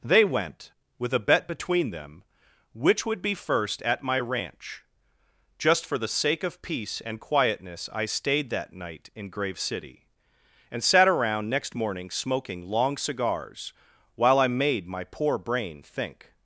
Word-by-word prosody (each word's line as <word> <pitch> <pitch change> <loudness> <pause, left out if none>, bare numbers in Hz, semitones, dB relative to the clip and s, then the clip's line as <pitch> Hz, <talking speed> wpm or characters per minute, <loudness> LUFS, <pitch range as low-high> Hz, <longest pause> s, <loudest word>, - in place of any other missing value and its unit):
They 225 - +8
went, 100 - -3 0.3
with 125 -1 -4
a - - +4
bet 105 - +4
between 175 +1 -1
them, 75 -2 -13 0.5
which 135 - +3
would 220 -4 -2
be 205 +1 0
first 105 - -1
at 120 +4 0
my 130 0 +1
ranch. 125 0 -6 0.7
Just 165 +1 +4
for - - -2
the 115 -3 -3
sake 150 +8 +1
of 180 0 -4
peace 115 - -5
and 110 -1 -7
quietness 95 - 0
I 110 0 -1
stayed 140 +5 0
that - - -5
night 85 -4 -12
in 105 -2 -10
Grave 95 -2 -5
City, 65 - -6 0.6
and 120 0 -6
sat 185 0 +9
around 110 - +2
next 135 +1 -2
morning 100 -6 -4
smoking 125 -4 -3
long 120 +9 0
cigars - - -3 0.4
while 130 +3 +6
I 135 - +6
made 125 -6 0
my 90 0 -6
poor 150 +11 -1
brain 110 - -4
think. - - -8
120 Hz, 160 wpm, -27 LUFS, 100-145 Hz, 0.7 s, sat